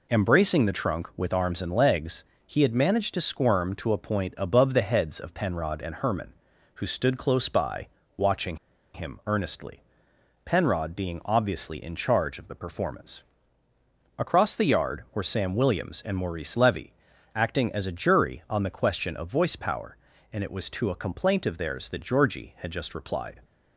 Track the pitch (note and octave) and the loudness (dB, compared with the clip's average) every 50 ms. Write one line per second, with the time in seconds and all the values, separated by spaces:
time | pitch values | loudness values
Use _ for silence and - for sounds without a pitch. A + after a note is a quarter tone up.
0 | _ _ A#2+ A2 G2 G#2+ B2+ F3 G3+ G3 - D#3+ A#2 G2 F#2 - - F2+ D#2 E2+ | _ _ 4 4 6 6 6 6 6 6 4 4 4 2 0 0 -2 -2 -2 -2
1 | E2+ - - - F#2 F2 F#2+ F#2 F2+ F2+ F2+ - F#2 E2+ F2 A2 C#3 C#3 G2+ D#2+ | -4 -8 -6 -4 -2 0 0 0 2 0 0 -2 -2 0 2 4 4 4 4 2
2 | D2+ E2+ - - - _ _ _ _ _ - D3 D3 A#2+ A2+ B2 C#3 F3 G#3 A#3 | -2 -4 -8 -8 -8 _ _ _ _ _ 2 2 2 4 4 2 2 2 2 0
3 | G#3 - - F3+ - - - - C#3 A#2+ G#2 F#2 F2 F#2 F#2+ - - A#2 G#2+ F#2 | -2 -2 -2 -2 -2 -2 0 0 2 4 4 4 2 -2 -4 -2 0 0 0 0
4 | - - A2 G2+ F#2+ F2+ - - G2 F2+ A#2 B2 C3+ C3+ B2+ B2+ G#2 F#2+ B2 G#2+ | 0 -2 -2 0 0 -2 -4 -6 -4 4 4 4 4 6 2 0 2 2 0 0
5 | F2 D2+ - - - F2 _ - A2 F#2+ F2 E2+ D#2+ D#2 D#2 D2+ - E2 - - | 0 0 -6 -8 -10 -10 _ -6 -4 -4 -2 -4 -4 -4 -4 -4 -6 -10 -8 -4
6 | - B2+ G2+ E2 - - - _ _ _ _ _ _ _ _ - G2+ F2+ - - | -2 -2 -2 -2 -6 -10 -18 _ _ _ _ _ _ _ _ -6 -4 -4 -2 0
7 | - C3 B2+ B2+ - C#3+ B2+ C3 - - - G2+ D#2 B1 G1+ G1+ - - _ _ | 0 0 0 0 0 0 0 2 0 2 2 0 0 0 -6 -8 -10 -14 _ _
8 | _ _ _ - G2 G2 F#2+ - - F2+ E2 - _ _ _ _ _ _ - - | _ _ _ 0 2 2 2 0 -2 -6 -8 -10 _ _ _ _ _ _ -12 -10
9 | E2+ D2 A#1+ - _ - G#2+ G#2 F2+ - - - - - - _ _ _ _ _ | -10 -10 -10 -10 _ -2 0 0 0 -2 -6 -8 -10 -16 -16 _ _ _ _ _
10 | _ _ _ _ _ _ _ _ _ - E3+ F3+ F3 C3 F#2 D#2+ D#2 D#2+ F2 - | _ _ _ _ _ _ _ _ _ 0 2 4 4 4 2 2 0 -4 -4 -4
11 | F#2+ F2+ E2+ E2 - - G#2+ A#2 A2 G2+ F2 - - - D#2+ - - D#2+ E2+ - | -4 -4 -6 -6 -4 0 0 2 2 0 -2 -2 -4 -4 -6 -10 -8 -8 -8 -6
12 | - - A#2+ G2 D#2+ D2 - - D#2+ - - _ F2+ E2+ - - G2 D2+ B1 - | 0 2 2 2 2 -2 -6 -10 -14 -14 -12 _ -10 -10 -6 -4 -4 -4 -6 -8
13 | - - - - _ _ _ _ _ _ _ _ _ _ _ _ _ _ _ _ | -10 -10 -12 -12 _ _ _ _ _ _ _ _ _ _ _ _ _ _ _ _
14 | _ _ _ - A#2+ - - F3 G#3+ G3+ - - A3 D#3 A2+ E2+ D2 B1+ C#2 D#2 | _ _ _ -8 -4 2 4 4 4 4 2 2 4 4 4 4 2 0 -4 -8
15 | - - _ G#2+ F#2+ - - A2+ G2 F#2 F#2+ G#2+ C3+ C3+ G#2+ D#2 - - - - | -12 -8 _ -4 -2 0 0 0 0 0 2 2 2 2 2 0 -4 -6 -10 -10
16 | - A2 G2 F#2 F#2 F2 E2+ E2 D2+ - - A#2 B2 B2+ F#2 D#2 - - _ _ | -6 -4 -2 -2 -2 -2 -4 -6 -6 -4 2 4 4 4 4 2 -10 -14 _ _
17 | _ _ _ _ _ _ _ A2 A2 A2+ - C#3 B2 G#2 - G#2 F#2+ F#2+ E2+ E2+ | _ _ _ _ _ _ _ -2 -2 0 2 0 0 0 -2 -2 -4 -4 -6 0
18 | - E3 F#3+ E3+ G2 C2 B1+ - - _ A2+ G#2 G2 F#2 - - - G#2+ F#2 - | 2 4 4 4 4 2 -2 -10 -10 _ -2 -2 -2 -2 -2 0 0 0 0 0
19 | - F#2 E2 - E2 F2 G#2 D3 F3+ D#3+ - - - - C#2+ A1+ G#1 A1+ - _ | -4 -6 -4 -6 -8 -4 0 0 0 0 -2 -4 -4 -6 -6 -6 -8 -14 -18 _
20 | _ _ _ _ _ _ - G#2+ G2 - - F#2+ - - - - A#2+ G2 E2+ - | _ _ _ _ _ _ -6 -6 -4 -4 -4 -6 -8 -8 -6 -2 -2 -2 -2 -2
21 | - G2 F2+ - - F#3+ G3 F#3 - G#2+ E2+ E2+ F2 D#2 C2+ C2 - - - E2 | -6 -6 -6 0 0 2 2 2 0 -4 -4 -2 -4 -4 -4 -6 -8 -8 -10 -10
22 | - - A#2+ C#3 D3 A#2 - B1+ A1 - _ - - F2 D#2+ E2+ D#2 - - D#2 | -6 -2 4 4 4 4 2 -6 -10 -14 _ -10 -10 -8 -6 -6 -8 -6 -10 -10
23 | - - - C2+ A#1 - - - - _ _ _ _ _ _ | -6 -4 -6 -4 -4 -8 -14 -18 -20 _ _ _ _ _ _